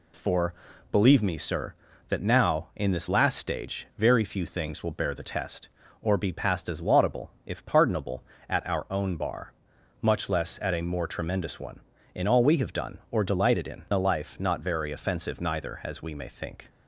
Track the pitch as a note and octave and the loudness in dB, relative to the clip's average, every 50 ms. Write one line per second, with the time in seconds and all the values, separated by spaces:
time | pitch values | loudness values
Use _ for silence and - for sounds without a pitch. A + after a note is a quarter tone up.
0 | _ _ - - - G#2 F#2 F2+ F2 E2+ - - - - - - - - - G#2 | _ _ -20 -4 -2 0 2 2 0 -2 -4 -10 -20 -20 -20 -20 -10 0 4 6
1 | G#2+ C3 C#3+ A#2 G#2 F#2+ E2 D#2 - - F#2 D2+ B1 G#1+ - _ _ _ - - | 8 8 8 8 4 0 0 -2 -2 -2 -2 -2 -4 -6 -10 _ _ _ -20 -20
2 | _ _ G2 D2 E2+ G#2+ A#2+ C3 A2 F2 D#2+ D#2 - - _ - G#2 G2 F#2 E2+ | _ _ -4 0 2 4 4 4 4 4 2 0 -4 -8 _ -2 0 0 0 0
3 | - - F#2 A2 C3+ D3 - - - - C#2+ B1 A#1 - - - - - _ - | 0 0 2 2 2 2 0 -2 -4 -4 -6 -6 -6 -8 -10 -12 -12 -14 _ 2
4 | G#2+ A#2 B2+ A#2+ G#2+ - - G2 F2 - - F2 D#2+ D#2 D#2 - - E2+ D#2+ - | 4 4 4 4 2 0 -2 -4 -4 -2 -4 -4 -4 -4 -6 -6 -6 -6 -4 -2
5 | D#2+ C#2+ C#2+ C#2 C#2 - - D#2 C#2 - - - - - _ _ - - - _ | -4 -4 -4 -6 -8 -6 -6 -6 -6 -6 -10 -12 -14 -18 _ _ -20 -20 -20 _
6 | - A2 G#2 F#2 G#2 F#2+ E2+ - - G2+ F#2 F2+ - F2+ E2 D#2+ E2 G2 B2+ C#3+ | 0 0 2 2 2 -4 -4 -2 0 0 0 0 -2 -6 -6 -4 0 4 4 4
7 | G#2+ D#2+ - B1+ A1 - _ _ _ - F#2 - _ - - D3+ E3 B2+ F2+ D#2 | 4 2 -2 -6 -12 -12 _ _ _ -10 -10 -10 _ 2 4 4 4 4 0 -2
8 | C#2 - B1+ B1+ - - - - - - F#2 F2+ - F2 F2 D#2+ - _ G2 G2 | -2 -4 -8 -8 -10 -18 -20 -20 -8 -4 -4 -2 -2 0 -2 -2 -2 _ -2 -2
9 | G2 G2 F2 D#2 D#2 C#2 G#1 G1+ G1+ - _ _ _ _ _ _ _ _ _ _ | 0 -2 -2 -2 -4 -4 -4 -8 -12 -14 _ _ _ _ _ _ _ _ _ _
10 | - A2 G#2+ G#2 - - G2 F2 E2 - - - G#2+ G2 F2+ E2+ E2+ F2 F2+ F2+ | 2 2 2 2 0 0 0 0 0 0 -4 -2 -2 -2 -2 0 -2 -2 -2 -2
11 | E2+ D#2+ - - E2 E2 F#2 F#2+ E2 D2 - - - A1+ - - - _ _ _ | -2 -2 -4 -4 -2 -2 -2 -2 -2 -4 -6 -8 -10 -10 -10 -14 -20 _ _ _
12 | _ _ _ - F2+ G2+ A#2 B2 A#2+ C#3 E3+ C#3 A#2+ D#2 - E2+ B1+ G#1+ G1+ - | _ _ _ -2 0 2 4 4 6 4 4 4 0 -2 -4 -6 -6 -6 -10 -14
13 | - _ - A2 G2+ F#2+ G2+ F2+ G2 A#2+ B2 F2+ D2 D2 C#2 - - - G2+ F#2+ | -12 _ 0 0 2 2 2 2 4 2 2 2 -2 -6 -10 -12 -4 -2 0 2
14 | F#2 F#2+ F2 D#2 D2 - - - F#2+ F#2+ F2 - D2+ F#2 E2+ D#2+ D#2 D2+ D2 - | 2 2 0 0 -4 -8 -8 -2 0 0 0 0 -2 -2 -2 -2 -2 -4 -6 -4
15 | - G#2 F#2 D#2+ - D2 C#2 - F2 E2+ D#2+ D#2 - B1 A1+ - - - D#2 - | -4 -2 -2 -2 -4 -6 -6 -4 -4 -2 -2 -4 -6 -8 -10 -8 -8 -8 -8 -8
16 | - E2 D2+ C#2+ C2 - - - - B1+ - - - - _ _ _ | -8 -8 -8 -8 -10 -12 -10 -10 -10 -10 -10 -16 -20 -20 _ _ _